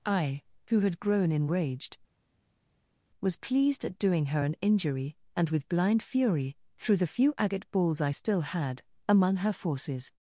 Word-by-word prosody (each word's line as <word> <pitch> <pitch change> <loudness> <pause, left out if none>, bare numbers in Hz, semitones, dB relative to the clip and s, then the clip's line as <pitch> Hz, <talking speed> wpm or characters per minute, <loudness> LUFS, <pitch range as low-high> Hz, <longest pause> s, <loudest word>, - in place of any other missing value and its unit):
I, 160 -9 0 0.3
who 225 -2 +3
had 195 -4 0
grown 205 -4 +2
enraged, 150 -3 -1 1.2
was 190 -3 +1
pleased 275 +2 +1
at 185 - -6
doing 175 -7 +2
her 145 0 0
an 145 +3 -1
injury, 155 -9 +1 0.2
and 170 -2 +1
with 155 -2 -2
blind 190 +6 +2
fury, 190 - 0 0.2
threw 215 - +2
the 180 -2 +1
few 265 - +3
agate 200 -1 -2
balls 175 -6 +2
I 145 -2 +1
still 185 +6 +1
had, 140 -5 -4 0.3
among 195 -2 +5
her 210 +3 0
forces. 140 -7 -3
180 Hz, 155 wpm, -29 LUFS, 150-205 Hz, 1.2 s, among